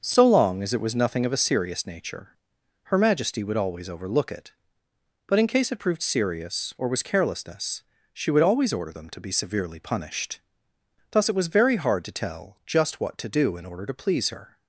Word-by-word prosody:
So 245 0 +7
long 100 - +5
as 100 - -3
it 120 - 0
was 110 +1 -2
nothing 120 +1 +1
of 125 - -4
a 135 - +4
serious 90 -1 0
nature 85 -3 -11 0.5
Her 190 - +2
Majesty 200 - +2
would 105 +2 -3
always 90 -3 -3
overlook 95 - -2
it, - - -12 0.8
but 195 - +3
in 220 - +6
case 260 +3 +1
it 255 - -3
proved 175 -5 -2
serious 85 - -1
or 125 - -1
was 125 0 0
carelessness, 195 -2 -2 0.3
she - - -3
would 150 +1 +6
always 230 +8 +3
order 80 - -5
them 80 0 -15
to - - -12
be 95 - -10
severely 90 -5 -1
punished. - - -5 0.7
Thus 215 0 +4
it 215 - -1
was 185 -3 +1
very 235 +8 +5
hard 105 - 0
to - - -10
tell - - -8
just 160 -1 +1
what - - -4
to - - -6
do 145 - +1
in 90 - -14
order 90 +1 -10
to 135 - -6
please 180 +9 0
her. - - -16
125 Hz, 205 wpm, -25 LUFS, -, 0.8 s, So